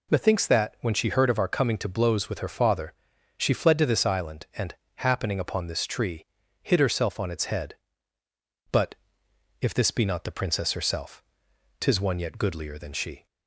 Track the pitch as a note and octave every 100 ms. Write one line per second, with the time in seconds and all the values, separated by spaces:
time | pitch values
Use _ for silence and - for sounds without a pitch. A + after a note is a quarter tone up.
0 | _ D3 - A3 - A#2 G#2+ _ A#2 G#2+
1 | A2 C3 B2+ A2 F#2+ - B2+ A2 G2 G2+
2 | A#2 A2 - G2 F#2 - A#2+ F2+ D#2 _
3 | _ _ _ _ - C3 E3 D#3 C#3 A2+
4 | G#2+ F#2+ E2 D#2 - - F2+ - _ -
5 | B2+ B2+ G#2+ G2 F2+ F#2+ E2+ E2 - -
6 | G#2 D#2+ _ _ _ _ - E3 C#3 -
7 | A2+ - F#2 E2+ - G2+ D2+ - _ _
8 | _ _ _ _ _ _ _ A#2 F#2+ -
9 | _ _ _ _ _ _ A#2+ - A2+ -
10 | G2+ F2 - - F2+ - E2+ F2 - D#2+
11 | D2 - _ _ _ _ _ _ - G2
12 | G2 F2+ E2+ - G2+ D#2+ D#2 D2 D2+ D2
13 | F2 C#2 _ _